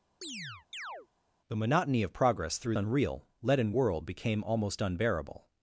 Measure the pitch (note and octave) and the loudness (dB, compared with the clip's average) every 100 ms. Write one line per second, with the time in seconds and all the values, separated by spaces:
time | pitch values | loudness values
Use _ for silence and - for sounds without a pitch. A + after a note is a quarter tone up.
0 | _ _ E4 A3+ E3 C6+ A#5+ - - D5+ | _ _ -14 -10 -12 -14 _ -12 -10 -12
1 | G#4 _ _ _ _ G#2+ A2 D#3 D#3+ B2 | -16 _ _ _ _ -2 2 2 2 0
2 | G2 - B2+ F#2+ D#2+ - B2 A2 G2+ C#3 | 0 4 2 4 -4 -4 0 0 2 2
3 | G2 C2+ - _ A2+ C3+ A2 A#2+ B2 D#2+ | 0 -2 -12 _ 2 2 4 4 2 2
4 | E2+ F#2 A#2 G#2+ G2+ A2+ G#2 - G2 F2 | -4 -4 -2 -2 0 0 0 -2 -2 0
5 | A2+ E2+ D2 - _ _ | 0 0 -4 -14 _ _